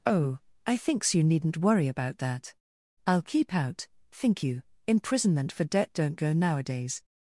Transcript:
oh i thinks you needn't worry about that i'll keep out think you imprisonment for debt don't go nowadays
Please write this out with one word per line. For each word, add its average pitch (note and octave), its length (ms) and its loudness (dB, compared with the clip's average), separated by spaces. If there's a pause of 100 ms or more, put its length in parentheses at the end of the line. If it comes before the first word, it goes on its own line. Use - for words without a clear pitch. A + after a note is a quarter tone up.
oh D3 340 0 (260)
i B3 120 0
thinks - 360 -2
you E3 100 4
needn't D#3+ 340 2
worry F3+ 300 2
about C3 300 -4
that B2+ 360 -6 (520)
i'll F3+ 160 4
keep - 320 -2
out C#3+ 340 -2 (240)
think - 340 0
you B2+ 200 -2 (240)
imprisonment G#3+ 640 2
for - 120 -4
debt F#3+ 300 0
don't D3+ 220 0
go D#3 180 0
nowadays C3+ 680 -2 (200)